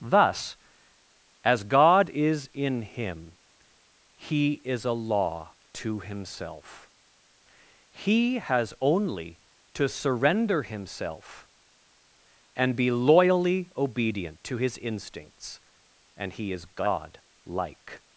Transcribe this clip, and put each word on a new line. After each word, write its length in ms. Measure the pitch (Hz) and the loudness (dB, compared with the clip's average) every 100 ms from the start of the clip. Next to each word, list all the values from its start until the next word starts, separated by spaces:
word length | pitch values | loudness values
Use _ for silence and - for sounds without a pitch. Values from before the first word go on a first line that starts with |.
Thus, 560 | 117 196 127 - - - _ _ _ _ _ _ _ _ | 4 6 6 2 -10 -14 _ _ _ _ _ _ _ _
as 200 | 117 123 | 2 2
God 460 | 104 135 160 185 185 | 4 6 8 6 4
is 400 | 147 151 156 135 | 0 0 0 -6
in 280 | 135 139 123 | -4 -2 -2
him 560 | 107 - 107 82 82 87 _ _ _ _ _ _ _ _ | -6 -6 -6 -6 -14 -20 _ _ _ _ _ _ _ _
he 440 | - 151 147 147 | -4 0 0 -2
is 220 | 127 123 | -4 -4
a 60 | 127 | -2
law 640 | 117 113 104 90 82 82 _ _ | -2 0 0 0 -2 -12 _ _
to 260 | - 113 107 | -8 -6 -6
himself; 920 | 92 101 95 - 82 80 - - - _ _ _ _ _ _ _ - _ _ | -6 -10 -10 -10 -10 -12 -18 -20 -20 _ _ _ _ _ _ _ -20 _ _
he 460 | - 196 226 240 254 | -6 0 2 2 -2
has 360 | - 127 113 - | 0 0 0 0
only 580 | 135 180 202 95 85 90 _ _ _ | 2 2 0 -4 -8 -14 _ _ _
to 160 | - 139 | -2 -2
surrender 760 | - 143 123 139 202 226 170 | 0 -2 2 4 4 0 0
himself 840 | 120 107 95 - 87 76 - - - _ _ _ _ _ _ _ _ _ _ | -2 -8 -10 -8 -8 -8 -14 -20 -20 _ _ _ _ _ _ _ _ _ _
and 200 | - 127 | -2 0
be 160 | 120 123 | 2 0
loyally 800 | 120 123 165 180 180 180 185 175 - | 2 6 6 6 2 2 -2 -4 -4
obedient 680 | 135 117 113 101 85 80 | -4 0 -2 -2 -8 -10
to 140 | - 120 | -8 -2
his 180 | 127 - | -2 -2
instincts 840 | 117 107 - 85 76 _ - - _ _ _ _ _ - | -6 -6 -8 -16 -18 _ -18 -18 _ _ _ _ _ -10
and 180 | 98 | -10
he 200 | 101 101 | -6 -6
is 140 | 92 - | -6 -10
God 540 | - 101 87 78 - _ _ - | -4 -2 -2 -4 -20 _ _ -8
like. 560 | 90 87 - - - _ | -6 -6 -8 -20 -20 _